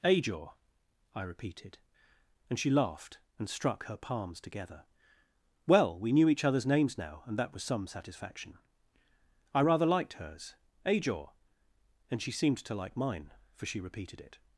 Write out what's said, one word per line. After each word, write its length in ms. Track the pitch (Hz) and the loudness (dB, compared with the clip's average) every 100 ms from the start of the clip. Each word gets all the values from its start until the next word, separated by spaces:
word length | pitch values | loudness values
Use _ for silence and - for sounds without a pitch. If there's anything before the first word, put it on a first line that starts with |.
"Ajor!" 460 | 175 190 120 85 73 - _ _ _ _ _ | 6 4 2 -6 -8 -18 _ _ _ _ _
I 80 | - | -8
repeated, 580 | 92 87 104 - 95 - _ _ _ _ _ _ _ | -8 -8 -10 -10 -18 -20 _ _ _ _ _ _ _
and 80 | 120 | -2
she 100 | 143 | 4
laughed 500 | 139 110 78 - - _ - | 4 4 -2 -16 -20 _ -10
and 120 | 107 | -8
struck 360 | - 139 104 | -2 -2 -2
her 120 | - 107 | -8 -10
palms 440 | - 120 92 85 | -6 -6 -6 -10
together. 440 | - 101 90 73 - _ _ _ _ _ _ _ - | -12 -12 -12 -14 -20 _ _ _ _ _ _ _ 6
Well, 300 | 190 117 85 | 6 6 0
we 140 | 113 | 4
knew 160 | 143 160 | 6 6
each 160 | 147 | 6
other's 220 | 147 131 | 4 2
names 320 | 123 143 139 - | 4 4 4 0
now, 260 | 80 78 | -8 -10
and 120 | - 110 | -6 -4
that 160 | 120 | -4
was 100 | 95 | -6
some 240 | - 120 95 | -4 -4 -4
satisfaction. 720 | 92 90 - 95 - - 87 _ _ _ _ _ _ _ _ _ | -10 -14 -12 -12 -12 -16 -18 _ _ _ _ _ _ _ _ _
I 80 | 139 | 2
rather 260 | 147 165 | 4 4
liked 280 | 165 180 - | 4 2 -2
hers 420 | - 80 80 - - _ _ | -10 -12 -12 -16 -18 _ _
Ajor! 420 | 185 208 143 87 71 _ _ _ _ _ _ _ _ | -2 0 0 -4 -8 _ _ _ _ _ _ _ _
And 120 | 120 | -6
she 100 | - | -6
seemed 260 | - 156 123 | 0 0 0
to 160 | - | -4
like 220 | 104 92 - | -6 -6 -4
mine, 340 | 135 87 73 - _ | -4 -4 -10 -20 _
for 100 | - | -10
she 160 | 101 107 | -8 -8
repeated 400 | 90 107 92 73 | -8 -10 -12 -14
it. 180 | 71 - _ | -20 -20 _